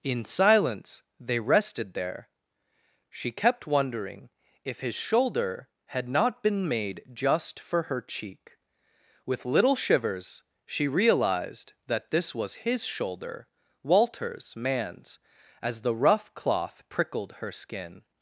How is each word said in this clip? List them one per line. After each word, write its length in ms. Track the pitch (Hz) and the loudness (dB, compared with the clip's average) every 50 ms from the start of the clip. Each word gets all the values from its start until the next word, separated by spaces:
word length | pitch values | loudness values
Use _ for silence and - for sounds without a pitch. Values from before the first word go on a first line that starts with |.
| - | -2
In 220 | 139 127 120 110 | -2 -2 -2 -4
silence 760 | - - - 190 208 220 214 175 127 107 92 - - - - _ _ _ _ | -4 0 4 6 8 8 6 6 2 -2 -4 -10 -16 -18 -18 _ _ _ _
they 200 | 127 117 120 120 | -4 -2 -2 -2
rested 540 | 107 117 151 208 214 - - - 110 98 87 | 4 6 4 4 4 2 -6 -6 -6 -4 -4
there. 360 | 98 90 90 - - 117 _ _ _ _ _ _ _ _ _ _ _ _ _ _ _ _ _ | -4 -4 -4 -6 -8 -14 _ _ _ _ _ _ _ _ _ _ _ _ _ _ _ _ _
She 220 | - - - 123 | -14 -6 -6 -6
kept 360 | 120 - - 240 240 - - | -4 4 2 2 2 2 -4
wondering 640 | 151 147 143 139 131 117 113 101 92 98 101 131 120 _ _ _ _ _ _ _ | 2 2 2 2 2 -2 -4 -6 -6 -8 -12 -18 -20 _ _ _ _ _ _ _
if 160 | 131 120 - | -10 -8 -4
his 160 | - 123 107 | -6 -4 -4
shoulder 720 | - - - 214 233 269 247 160 127 104 92 92 - 131 _ _ _ _ | -4 -2 2 2 2 2 2 0 0 -2 -2 -4 -8 -12 _ _ _ _
had 200 | _ - 127 123 | _ -6 -6 -4
not 340 | 123 127 151 208 247 214 _ | 0 2 2 2 2 0 _
been 260 | - 214 208 196 190 | -2 0 0 2 0
made 360 | 160 123 113 107 101 98 90 - - 123 | 0 0 0 -2 -4 -6 -8 -12 -14 -8
just 460 | - 131 135 147 170 - - - - | 0 2 2 2 2 0 -6 -10 -12
for 240 | - - - 170 160 | -8 -2 -2 -2 0
her 180 | - 139 127 | 0 -4 -4
cheek. 560 | - - - - 117 98 95 _ _ - _ _ _ _ _ _ _ _ _ _ _ _ _ _ _ | -4 -6 -10 -8 -8 -10 -12 _ _ -20 _ _ _ _ _ _ _ _ _ _ _ _ _ _ _
With 200 | - 131 - - | -4 -4 -4 -2
little 300 | 123 131 170 214 262 269 | 2 4 4 6 4 2
shivers 680 | 247 - - 180 135 113 107 95 92 92 - - - _ _ _ _ _ | 2 2 2 2 4 4 -2 -4 -4 -8 -12 -14 -16 _ _ _ _ _
she 220 | - - - 147 | -10 -4 -2 -2
realized 880 | 143 127 170 220 233 196 139 113 98 92 90 90 98 - - - - _ _ _ | 0 0 2 4 4 4 4 2 2 2 0 -2 -6 -10 -14 -18 -18 _ _ _
that 240 | - 120 110 _ _ | -4 -4 -4 _ _
this 240 | - 170 175 - - | -2 0 0 -2 -4
was 280 | 120 107 95 - - - | -4 -4 -4 -6 -6 -2
his 180 | 226 254 233 - | -2 -2 -2 -4
shoulder, 600 | - - - 117 95 90 92 92 85 80 - 117 _ _ _ _ _ _ _ - | -6 -4 -4 -4 -4 -4 -6 -8 -10 -10 -10 -14 _ _ _ _ _ _ _ 0
Walter's, 720 | 135 170 202 220 208 - - 120 90 95 - - - - | 4 4 4 4 2 -2 -6 -6 -6 -6 -8 -12 -12 -10
man's, 600 | 117 120 131 135 127 107 90 90 90 - - - _ _ _ _ _ _ _ _ _ | -6 -4 -2 -2 -2 -4 -6 -8 -12 -16 -18 -18 _ _ _ _ _ _ _ _ _
as 200 | - 123 117 110 | -6 -6 -6 -2
the 140 | 107 123 117 | -2 -2 0
rough 380 | 113 127 151 208 208 - - _ | 4 4 4 4 4 0 -14 _
cloth 500 | - - 131 107 90 85 - - - _ _ | -4 0 0 0 0 -2 -6 -10 -20 _ _
prickled 440 | - - 165 - - 117 101 92 - - | -4 -4 -2 -2 -2 -6 -6 -6 -10 -10
her 120 | - 104 | -10 -8
skin. 500 | - - - - 113 98 90 85 87 - _ _ _ _ | -8 -10 -10 -8 -10 -10 -10 -10 -14 -18 _ _ _ _